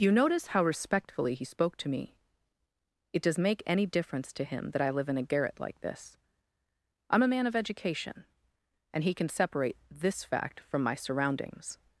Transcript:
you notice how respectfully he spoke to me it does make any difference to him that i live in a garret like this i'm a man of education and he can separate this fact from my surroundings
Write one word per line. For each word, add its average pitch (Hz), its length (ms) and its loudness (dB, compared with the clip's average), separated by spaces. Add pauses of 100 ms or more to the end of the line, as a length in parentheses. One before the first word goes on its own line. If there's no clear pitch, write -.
you 196 100 6
notice 302 360 4
how 185 180 4
respectfully 151 680 0
he 131 100 -8
spoke - 320 0
to - 100 -6
me 135 300 -4 (960)
it 175 80 0
does 160 160 2
make 196 300 2
any 196 180 2
difference 165 480 -2
to - 100 -4
him - 280 -6
that 139 100 0
i 139 80 4
live 139 200 0
in 139 60 0
a 131 60 0
garret 135 380 0
like - 220 -8
this - 360 -8 (960)
i'm 214 100 6
a 254 60 6
man 254 180 2
of 233 100 -2
education 202 720 -4 (680)
and 160 120 -2
he 180 100 2
can 165 160 -2
separate 143 480 0 (140)
this 165 320 -4
fact - 360 -4
from - 220 -4
my 123 140 0
surroundings - 840 -4 (240)